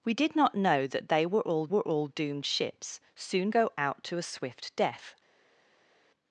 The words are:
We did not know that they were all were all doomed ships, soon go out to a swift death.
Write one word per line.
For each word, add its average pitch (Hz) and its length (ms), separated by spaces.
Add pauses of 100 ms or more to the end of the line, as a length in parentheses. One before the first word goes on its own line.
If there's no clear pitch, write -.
We 226 120
did 311 200
not 294 200
know 156 320
that - 220
they 160 180
were 196 160
all 156 240
were 185 160
all 151 260
doomed 143 380
ships, - 540 (140)
soon 196 380
go 220 300
out 143 260
to 175 140
a 170 40
swift - 520
death. - 400 (1160)